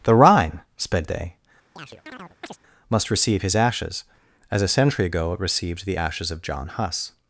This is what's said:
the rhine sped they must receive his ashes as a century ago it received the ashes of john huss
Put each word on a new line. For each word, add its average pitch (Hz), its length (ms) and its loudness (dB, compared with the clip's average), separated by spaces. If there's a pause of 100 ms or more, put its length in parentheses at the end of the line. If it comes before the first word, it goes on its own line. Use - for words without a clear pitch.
the 117 120 6
rhine 127 460 6 (160)
sped - 280 -2
they 85 300 -8 (1500)
must 110 220 -2
receive 104 320 0
his 92 120 -2
ashes 107 500 0 (460)
as 101 120 0
a 95 40 0
century 131 380 2
ago 85 280 -2
it 87 60 -6
received 87 460 -4
the 95 140 -4
ashes 82 340 -4
of 82 120 -10
john 71 260 -8
huss - 460 -8 (180)